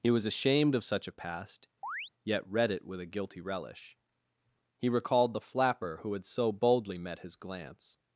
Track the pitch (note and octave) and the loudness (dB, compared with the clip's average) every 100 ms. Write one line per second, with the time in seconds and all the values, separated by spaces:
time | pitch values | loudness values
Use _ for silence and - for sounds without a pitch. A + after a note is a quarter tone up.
0 | A#2+ A#2 G#2 - C3+ C#3+ D3+ B2+ - G2+ | 4 4 2 0 2 4 4 2 0 -4
1 | - - F2 E2+ - - - _ G#5+ C6+ | -4 -10 -8 -8 -10 -18 -20 _ -10 -8
2 | - _ G#2+ G#2 F#2 G#2+ A#2 F#2+ - F#2 | -12 _ -2 -2 0 2 2 0 -6 -10
3 | F2 G#2 G2 - F2 F#2+ D2 - - _ | -6 -6 -6 -8 -6 -6 -6 -14 -20 _
4 | _ _ _ _ _ _ _ _ B2 A#2+ | _ _ _ _ _ _ _ _ 2 2
5 | - B2+ B2 G#2+ - C3 C3 - F2+ D#2+ | 4 4 4 2 -4 2 2 2 -6 -6
6 | G#2+ G2 - - A#2 G2+ A#2+ B2 G2+ F2+ | -6 -6 -4 0 0 4 4 4 2 -8
7 | F2 E2+ F2 - F2+ F#2 D2 - - - | -8 -8 -12 -14 -10 -10 -10 -16 -20 -20
8 | _ | _